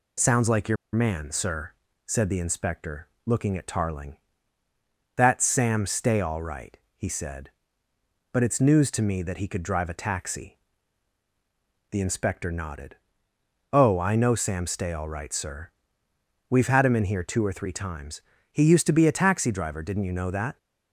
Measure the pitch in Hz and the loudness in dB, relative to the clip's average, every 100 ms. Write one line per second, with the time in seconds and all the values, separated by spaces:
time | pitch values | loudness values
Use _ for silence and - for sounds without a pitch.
0 | _ - - 123 113 110 - 110 _ 113 | _ -2 2 4 4 2 0 -4 _ 0
1 | 117 85 73 - 98 80 76 _ _ _ | 0 -2 -6 -4 -4 -4 -8 _ _ _
2 | - - 98 92 85 - 92 82 80 76 | -6 -2 0 0 -2 -4 -4 -4 -10 -12
3 | - _ - 117 107 92 - 87 82 73 | -16 _ -2 -2 0 -4 -4 -4 -2 -4
4 | 71 69 _ _ _ _ _ _ _ _ | -10 -16 _ _ _ _ _ _ _ _
5 | _ - 127 - - - 117 110 98 - | _ 4 4 6 0 2 2 2 -2 -2
6 | 123 107 85 80 82 71 52 - _ _ | 0 2 0 -4 -6 -10 -14 -20 _ _
7 | 95 - 76 67 71 _ _ _ _ _ | -8 -6 -8 -10 -16 _ _ _ _ _
8 | _ _ _ - 120 - 135 151 135 - | _ _ _ 0 0 2 6 6 4 0
9 | 104 95 87 90 98 101 87 90 85 85 | 0 0 -4 -6 -4 -4 -2 -2 -2 -4
10 | 110 90 - - - _ _ _ _ _ | -4 -4 -6 -10 -12 _ _ _ _ _
11 | _ _ _ _ _ _ _ _ _ 104 | _ _ _ _ _ _ _ _ _ -2
12 | 95 - 107 - 90 85 80 71 69 - | -2 0 -2 -2 -6 -6 -6 -10 -16 -20
13 | _ _ _ _ _ _ _ 139 127 90 | _ _ _ _ _ _ _ 4 4 4
14 | 90 110 120 117 - 92 85 - 90 80 | 2 2 2 0 -2 -4 -4 -4 -6 -6
15 | 78 76 73 - 76 71 85 _ _ _ | -8 -10 -8 -8 -8 -12 -16 _ _ _
16 | _ _ _ _ _ 127 123 135 135 117 | _ _ _ _ _ 2 4 4 4 4
17 | 98 98 85 117 101 90 98 - 95 80 | 2 -2 -2 0 0 -2 -8 -6 -8 -8
18 | 71 - _ _ _ - 151 170 - 156 | -12 -16 _ _ _ 2 6 6 6 4
19 | 160 - 190 180 127 92 78 76 82 98 | 4 4 2 2 -2 -2 -4 -6 -4 -4
20 | 95 90 92 98 120 - _ _ _ | -2 -2 -4 -4 -6 -8 _ _ _